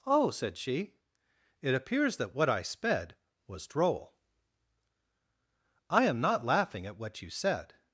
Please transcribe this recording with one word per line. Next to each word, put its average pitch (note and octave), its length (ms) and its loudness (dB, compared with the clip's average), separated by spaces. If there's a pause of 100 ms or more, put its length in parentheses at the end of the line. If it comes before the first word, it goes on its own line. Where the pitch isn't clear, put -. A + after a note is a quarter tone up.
"Oh!" C4+ 260 4
said G#2 260 -6
she, D3+ 420 -4 (640)
"it C3+ 140 2
appears B3 420 0
that G#2+ 160 -4
what C#3+ 160 2
I G#2 120 0
sped G2 540 -4 (320)
was F#2 200 -12
droll." - 540 -2 (1700)
"I A3 160 6
am B2+ 160 2
not D#3 240 0
laughing B2+ 400 0
at G2+ 120 -10
what A2 240 -10
you F2 80 -12
said." D3+ 440 -4 (200)